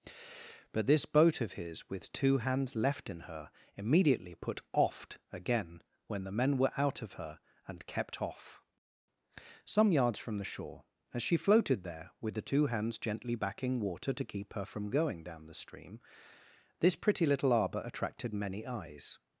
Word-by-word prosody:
But 110 Hz, +1 st, -1 dB
this 150 Hz, +1 st, +6 dB
boat 155 Hz, -1 st, +6 dB
of 115 Hz, -, -2 dB
his, 85 Hz, -2 st, -8 dB
with 95 Hz, -, -8 dB
two 135 Hz, 0 st, +3 dB
hands 130 Hz, +1 st, -1 dB
left 135 Hz, +4 st, 0 dB
in 85 Hz, -4 st, -8 dB
her, 80 Hz, -3 st, -11 dB, 0.2 s
immediately 120 Hz, -, +3 dB
put -, -, -5 dB
oft" -, -, +1 dB
again 90 Hz, -3 st, -2 dB, 0.2 s
when 100 Hz, -2 st, -4 dB
the 95 Hz, -, -7 dB
men 130 Hz, +6 st, +2 dB
were 135 Hz, +1 st, +3 dB
out 140 Hz, -1 st, +1 dB
of 110 Hz, -5 st, -8 dB
her, -, -, -9 dB, 0.3 s
and -, -, -10 dB
kept -, -, -5 dB
off, -, -, -7 dB, 1.0 s
some 215 Hz, -2 st, +5 dB
yards 120 Hz, -7 st, +3 dB
from 105 Hz, -3 st, -4 dB
the 100 Hz, -, -5 dB
shore. -, -, -7 dB, 0.3 s
As 120 Hz, -, -1 dB
she 170 Hz, -, +4 dB
floated 195 Hz, -, +4 dB
there, 80 Hz, -2 st, -10 dB
with 110 Hz, -1 st, -4 dB
the 110 Hz, -, -3 dB
two 145 Hz, +6 st, +3 dB
hands 115 Hz, -3 st, -1 dB
gently 115 Hz, +2 st, -3 dB
backing 125 Hz, +4 st, -2 dB
water 100 Hz, +5 st, -2 dB
to 135 Hz, 0 st, -3 dB
keep 100 Hz, 0 st, -8 dB
her 100 Hz, -3 st, -4 dB
from 105 Hz, -1 st, -6 dB
going 140 Hz, -, 0 dB
down 80 Hz, -2 st, -12 dB
the 80 Hz, -, -16 dB
stream, -, -, -10 dB, 0.8 s
this 180 Hz, +1 st, +5 dB
pretty 200 Hz, -5 st, +2 dB
little 140 Hz, -3 st, +4 dB
arbour 110 Hz, -5 st, +2 dB
attracted 120 Hz, -3 st, -5 dB
many 100 Hz, 0 st, -4 dB
eyes. 85 Hz, -, -6 dB
115 Hz, 175 wpm, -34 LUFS, 95-135 Hz, 1.0 s, this